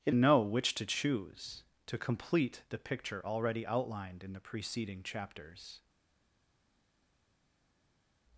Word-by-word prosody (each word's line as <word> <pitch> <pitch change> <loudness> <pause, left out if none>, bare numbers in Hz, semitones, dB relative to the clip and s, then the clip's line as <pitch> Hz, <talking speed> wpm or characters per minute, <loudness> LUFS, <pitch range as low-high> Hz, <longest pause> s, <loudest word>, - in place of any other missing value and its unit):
It - - +3
know 135 +4 +9
which 115 +3 +2
to 110 - -3
choose 125 -9 -2 0.2
to - - -5
complete 130 +2 0
the - - -5
picture 100 - -5
already 115 +3 -1
outlined 105 -6 -3
in 95 0 -10
the 95 - -12
preceding 105 -2 -6
chapters. 100 +1 -10
110 Hz, 110 wpm, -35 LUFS, 100-120 Hz, 0.2 s, know